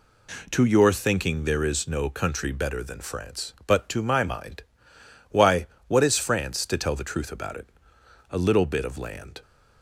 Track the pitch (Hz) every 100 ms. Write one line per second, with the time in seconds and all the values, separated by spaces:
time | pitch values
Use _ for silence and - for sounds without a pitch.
0 | _ _ - - - - 120 107 104 98
1 | 107 98 87 78 76 76 76 71 - 76
2 | 71 - 90 73 71 69 73 62 64 60
3 | - 58 53 - - - - 101 - 117
4 | 113 135 101 58 - - - _ _ -
5 | - - _ 101 98 90 80 _ _ 123
6 | 143 - - 110 67 65 - 90 78 71
7 | - - - - - - - _ _ _
8 | _ - _ 95 90 107 82 71 65 65
9 | 58 50 - - _ _ _ _